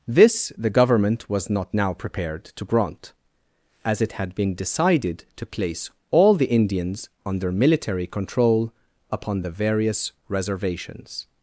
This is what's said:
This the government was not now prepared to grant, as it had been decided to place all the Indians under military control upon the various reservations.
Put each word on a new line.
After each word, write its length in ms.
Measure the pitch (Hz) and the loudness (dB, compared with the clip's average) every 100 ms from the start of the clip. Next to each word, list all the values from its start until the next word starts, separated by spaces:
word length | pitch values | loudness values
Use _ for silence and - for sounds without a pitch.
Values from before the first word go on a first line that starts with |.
| - | 0
This 440 | 123 226 - - - | 6 6 6 -8 -4
the 140 | 110 | 0
government 580 | 117 123 117 104 113 - | 4 4 4 2 0 -2
was 200 | 101 - | -4 0
not 260 | 101 90 | -2 -2
now 200 | 104 101 | -2 -2
prepared 520 | 90 98 - 82 78 | -2 -8 -6 -6 -6
to 200 | - - | -12 -14
grant, 480 | 107 117 92 - - _ _ _ _ _ _ _ | -2 0 0 -6 -20 _ _ _ _ _ _ _
as 180 | 110 107 | -4 -2
it 120 | 110 | -2
had 200 | - 95 | -2 -6
been 220 | 92 98 | -2 -2
decided 680 | 90 92 - 175 165 95 82 _ | -2 -6 0 2 2 0 -6 _
to 100 | - | -14
place 460 | - - 92 82 - _ _ | -10 -6 -6 -6 -14 _ _
all 240 | 151 202 | 4 6
the 160 | 190 135 | 4 2
Indians 580 | 117 104 95 87 98 - _ | 4 2 0 -4 -8 -12 _
under 260 | 98 95 92 | -6 -4 -2
military 560 | 92 139 160 - 92 90 | 2 2 2 -2 -4 -4
control 640 | 104 98 - 120 110 113 _ _ _ _ | -6 -4 2 2 2 0 _ _ _ _
upon 300 | 107 - 98 | -8 -4 -4
the 100 | 87 | -4
various 600 | 87 107 107 110 104 - _ _ | -2 0 0 0 -2 -8 _ _
reservations. 1000 | 98 92 95 98 90 - - - - - _ | -4 -2 -4 -4 -4 -10 -14 -14 -16 -16 _